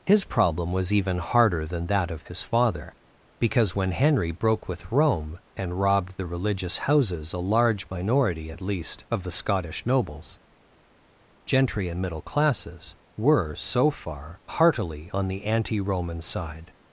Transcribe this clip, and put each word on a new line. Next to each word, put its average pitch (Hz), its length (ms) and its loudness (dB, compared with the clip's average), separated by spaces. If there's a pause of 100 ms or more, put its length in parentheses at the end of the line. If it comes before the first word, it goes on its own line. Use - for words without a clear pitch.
His 202 200 4
problem 85 460 2
was 92 200 0
even 95 280 2
harder 90 460 2
than 85 220 -2
that 95 220 0
of 80 180 -6
his - 140 -6
father, - 540 -2 (440)
because 117 360 2
when 92 160 2
Henry 95 400 2
broke 110 360 0
with - 240 -6
Rome 98 480 0 (160)
and 90 240 -4
robbed 98 380 2
the 92 80 -4
religious 90 540 -2
houses 98 540 0
a 92 60 -2
large 107 500 2
minority, 92 600 0
at 80 120 -10
least, 92 500 -4
of 98 120 -2
the 87 80 -4
Scottish 87 540 -2
nobles, 117 540 -2 (1080)
gentry, 127 440 0
and 87 120 -2
middle 80 200 -4
classes 123 760 -2 (200)
were, 107 380 2
so 139 380 2
far, 78 480 -10 (100)
heartily 87 640 0
on 95 140 2
the 95 160 -4
anti 110 360 0
Roman 87 420 -2
side. 82 520 -4 (180)